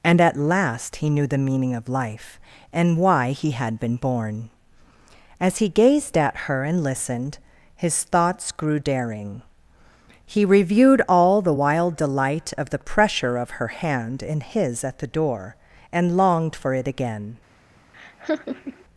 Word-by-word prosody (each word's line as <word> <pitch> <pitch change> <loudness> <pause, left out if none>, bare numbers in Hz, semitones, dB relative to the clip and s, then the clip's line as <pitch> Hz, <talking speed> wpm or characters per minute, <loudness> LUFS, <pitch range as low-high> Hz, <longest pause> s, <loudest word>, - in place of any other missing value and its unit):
And 170 +2 +6
at 170 -4 +5
last 145 -5 -1
he 150 - -2
knew 145 -1 +1
the 140 - -2
meaning 135 -2 -1
of 115 +1 -10
life 125 -4 -6 0.3
and 170 +1 +2
why 170 -9 +3
he 150 +3 -3
had 115 -4 -5
been 120 0 -3
born. 115 -3 -4 0.9
As 180 0 +1
he 220 -2 +1
gazed 250 - +4
at 150 -3 +1
her 135 -3 -2
and 165 +4 -1
listened, 130 0 -4 0.4
his 170 -4 0
thoughts 175 0 0
grew 150 -1 -2
daring. 120 -7 -5 0.8
He 210 -1 +1
reviewed 205 +7 +6
all 180 +3 +6
the 175 -6 +1
wild 150 +4 +1
delight 140 +1 -2
of 150 -3 -6
the 145 - -3
pressure 210 - +1
of 120 - -6
her 115 - -5
hand 130 -3 -5
in 155 -1 -4
his 140 - -3
at 130 -1 -7
the 145 - -7
door, 135 -12 -4 0.4
and 175 +1 +1
longed 170 -5 +2
for 130 -1 -3
it 130 +1 -3
again. 115 -4 -6
145 Hz, 150 wpm, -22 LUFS, 125-175 Hz, 0.9 s, And